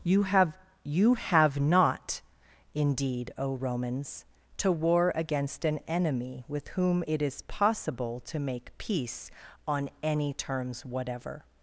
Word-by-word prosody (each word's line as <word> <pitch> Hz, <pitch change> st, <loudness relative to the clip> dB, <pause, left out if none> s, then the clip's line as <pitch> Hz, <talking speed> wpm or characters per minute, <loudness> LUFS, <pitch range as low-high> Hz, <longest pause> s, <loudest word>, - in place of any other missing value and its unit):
You 190 Hz, +3 st, +4 dB
have 190 Hz, -4 st, +5 dB, 0.3 s
you 185 Hz, -, +5 dB
have 155 Hz, -, +4 dB
not, 175 Hz, +6 st, +3 dB, 0.5 s
indeed, 135 Hz, -4 st, 0 dB
O 135 Hz, 0 st, -2 dB
Romans, 125 Hz, +1 st, -4 dB, 0.3 s
to 195 Hz, -, +3 dB
war 170 Hz, +1 st, +4 dB
against 150 Hz, -3 st, -2 dB
an 155 Hz, -2 st, +1 dB
enemy 130 Hz, -7 st, -1 dB
with 145 Hz, 0 st, -6 dB
whom 180 Hz, -1 st, +1 dB
it 155 Hz, -1 st, -1 dB
is 145 Hz, -2 st, -2 dB
possible 125 Hz, -, -1 dB
to 160 Hz, -, -5 dB
make 130 Hz, -4 st, -5 dB
peace 150 Hz, -, -3 dB, 0.4 s
on 140 Hz, -2 st, -1 dB
any 150 Hz, -2 st, 0 dB
terms 130 Hz, -2 st, -5 dB
whatever. 125 Hz, -, -6 dB
145 Hz, 130 wpm, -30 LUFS, 130-170 Hz, 0.5 s, have